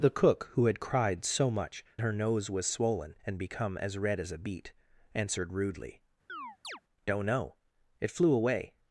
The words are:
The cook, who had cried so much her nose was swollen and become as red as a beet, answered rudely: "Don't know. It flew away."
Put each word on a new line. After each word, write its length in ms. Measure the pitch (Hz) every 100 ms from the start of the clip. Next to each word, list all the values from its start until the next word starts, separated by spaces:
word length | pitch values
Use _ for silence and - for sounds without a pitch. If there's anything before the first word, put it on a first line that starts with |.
The 80 | 143
cook, 400 | - 175 - -
who 120 | -
had 140 | 120 101
cried 440 | - 131 110 87
so 280 | - - 131
much 340 | 107 90 - - -
her 100 | 113
nose 400 | 104 110 113 101
was 160 | 95 90
swollen 480 | - 113 101 76 -
and 140 | - 95
become 380 | 92 - 110 90
as 200 | 101 98
red 220 | 104 98
as 140 | 85
a 40 | 80
beet, 360 | 104 92 - _ _ - _
answered 380 | 113 101 - 87
rudely: 480 | 95 98 80 60 - _ _ - 1077 1017 807 - - _ _ -
"Don't 180 | 101
know. 320 | 101 127 80 _ _ _ _ _
It 80 | -
flew 240 | - 175
away." 400 | 127 117 117 - _ _